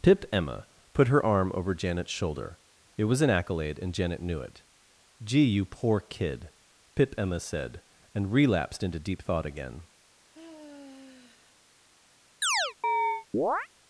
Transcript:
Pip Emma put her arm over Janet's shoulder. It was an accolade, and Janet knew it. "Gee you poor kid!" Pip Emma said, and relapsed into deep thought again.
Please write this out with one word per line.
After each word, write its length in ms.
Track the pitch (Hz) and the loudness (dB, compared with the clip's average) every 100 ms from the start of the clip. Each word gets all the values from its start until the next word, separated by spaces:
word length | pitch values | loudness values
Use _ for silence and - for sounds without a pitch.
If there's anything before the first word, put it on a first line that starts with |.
Pip 240 | - 190 - | 8 6 4
Emma 340 | 101 76 53 - _ _ | -2 -2 -6 -12 _ _
put 160 | - 127 | 2 4
her 140 | 143 | 6
arm 280 | 110 101 92 | 6 4 2
over 220 | 90 90 | -2 -2
Janet's 360 | 85 92 87 85 | -2 -2 -2 -4
shoulder. 480 | - 87 73 - 87 _ _ _ - | -4 -4 -4 -10 -14 _ _ _ -4
It 80 | |
was 160 | 107 127 | 0 4
an 80 | 147 | 4
accolade, 500 | 92 - 85 76 73 | 4 0 -2 -4 -4
and 140 | 92 | -6
Janet 280 | 87 90 85 | -2 -2 -2
knew 180 | 87 80 | -4 -6
it. 240 | 60 - _ _ _ _ _ _ | -6 -16 _ _ _ _ _ _
"Gee 220 | 107 135 | 0 2
you 220 | 139 101 | 4 4
poor 340 | 95 - 120 104 | 0 -2 0 0
kid!" 520 | - - 85 64 82 _ _ _ _ | -2 -6 -6 -6 -14 _ _ _ _
Pip 200 | - 135 - | 0 0 0
Emma 240 | 98 87 | -2 -2
said, 400 | - 80 62 60 _ _ _ | -4 -6 -6 -12 _ _ _
and 180 | 104 98 | -4 0
relapsed 500 | 120 143 90 71 - | 2 4 2 -2 -6
into 160 | 95 80 | -6 -4
deep 220 | 82 92 | -6 -8
thought 280 | - 82 76 | -2 -4 -4
again. 360 | 73 65 62 85 _ _ _ _ 320 330 311 302 285 277 269 269 254 247 _ _ _ _ _ _ _ _ _ _ _ 1077 807 587 - 480 - 311 302 - - - - - _ | -10 -12 -14 -20 _ _ _ _ -20 -20 -20 -20 -20 -20 -20 -20 -20 -20 _ _ _ _ _ _ _ _ _ _ _ -2 0 -2 -2 0 2 0 -2 -4 -2 0 -2 -4 _